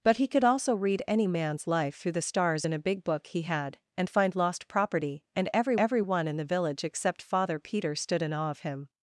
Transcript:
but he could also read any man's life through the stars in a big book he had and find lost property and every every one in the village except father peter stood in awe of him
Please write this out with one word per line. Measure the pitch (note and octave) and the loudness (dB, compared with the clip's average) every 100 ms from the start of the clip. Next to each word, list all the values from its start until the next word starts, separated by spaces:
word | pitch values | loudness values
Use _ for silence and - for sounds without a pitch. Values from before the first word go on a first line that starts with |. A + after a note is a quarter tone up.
but | A3+ A3+ | 4 4
he | C4+ | 2
could | C#4 | 4
also | B3 C4+ - | 4 4 0
read | G#3+ G3 F#3+ - | 2 2 0 0
any | G#3+ G3+ | 0 2
man's | E3+ D#3 D3+ - | 0 -2 -2 0
life | E3 C#3+ | 0 0
through | - F3+ | -2 -2
the | E3+ | -2
stars | - G3 F3 D#3 | -2 0 2 2
in | D#3+ | 0
a | D#3 | -2
big | F#3 G3 | -2 -2
book | E3+ D3+ - | -2 -2 -2
he | F3 | -6
had | D#3+ D#3 C#3 - _ - | -2 -4 -4 -10 _ -4
and | F#3 | 0
find | G#3 F#3+ | 2 2
lost | F#3 F3 F3 - | 2 0 -2 -4
property | G3+ G#3 E3+ D3 C#3+ _ | -2 0 0 -2 -6 _
and | - F#3 | -4 0
every | G#3+ A#3+ A3+ | 0 2 2
every | A3 B3 | 2 2
one | F#3+ F3+ D#3+ | 0 0 0
in | D3+ | -2
the | D3 | -2
village | F3+ E3 C#3+ | 0 0 -2
except | D#3+ - F#3+ - | -6 -2 -2 -4
father | - F#3+ F#3 D#3 | -2 -2 0 -4
peter | - G#3 D#3 | -4 -4 -2
stood | D3 - E3+ | -4 -2 -2
in | D#3+ | 0
awe | D#3 D#3 | -2 -4
of | C#3+ | -4
him | D#3 C#3 C#3+ _ | -8 -8 -12 _